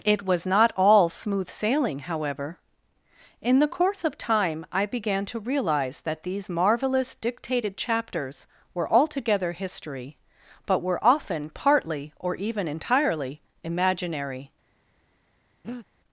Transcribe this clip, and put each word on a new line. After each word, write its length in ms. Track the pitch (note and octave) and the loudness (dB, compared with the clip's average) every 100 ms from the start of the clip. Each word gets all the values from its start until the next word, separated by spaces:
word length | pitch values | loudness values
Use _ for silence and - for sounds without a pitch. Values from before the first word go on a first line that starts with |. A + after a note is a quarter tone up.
It 200 | G#3 G#3 | 2 2
was 200 | F#3+ F3 | 2 0
not 280 | F#3 G3 A3+ | 2 4 4
all 340 | - G3 G#3+ E3+ | 4 6 8 6
smooth 400 | - G#3+ G3 F3+ | 0 -4 -2 -4
sailing, 500 | - G#3 C#4+ A#3+ C#3 | -2 0 2 0 -2
however. 600 | F3 D#3+ D3 C3+ C#3+ F3 _ _ _ _ _ _ - _ | -4 -4 -2 -4 -6 -8 _ _ _ _ _ _ -20 _
In 180 | A#3+ C4 | 2 4
the 80 | D4 | 2
course 360 | - F#4 G4+ | 2 0 2
of 140 | D#4 - | -4 -4
time 480 | - A3 F3+ D#3 E3 | 0 2 2 -2 -4
I 140 | F#3 | -4
began 400 | G3+ B3 G#3 G3 | -2 -2 -2 -2
to 140 | G3 A#3 | -2 -6
realize 640 | G#3 C#4+ G3 D3+ C3 C3 | -2 0 2 0 0 -4
that 220 | - D#3 | -6 -6
these 260 | F3+ G3 F#3+ | -4 -6 -4
marvelous 680 | E3+ F#3 A#3 C4+ C4 B3+ | 0 2 2 2 0 -2
dictated 600 | - A3+ A#3+ - B3+ G#3+ G3 | -4 -6 -6 -4 -2 -2 -6
chapters 720 | - A3+ A3+ F3 C3+ - - _ _ | -2 -2 -2 -6 -6 -10 -20 _ _
were 180 | F3 E3 | -4 2
altogether 600 | A#3 D#4 C#4+ A3+ G3+ F3 | 4 4 -2 0 0 0
history, 680 | E3+ F#3+ - D#3 C3+ B2+ - _ _ _ - | -4 -8 -6 -8 -8 -10 -14 _ _ _ -18
but 160 | - F#3 | 0 0
were 220 | F3 F3+ | 2 2
often 460 | A3+ D4 - D#3+ D3+ | 4 4 0 -4 -4
partly, 640 | - C#4 D4 - D3+ D3 _ | 0 2 2 2 -6 -6 _
or 180 | F3+ | -4
even 320 | - G#3 A3 E3+ | -2 -2 -2 -4
entirely, 760 | D#3 - C4 C#4+ D#3+ C3 D3+ _ _ | -4 0 2 2 0 -4 -8 _ _
imaginary. 880 | E3 E3+ F#3 F#3 F3 D3+ C#3+ C3 C#3 _ _ _ _ _ _ _ _ _ _ _ G3+ B3 - _ _ | -6 0 0 0 -4 -4 -6 -8 -14 _ _ _ _ _ _ _ _ _ _ _ -14 -14 -14 _ _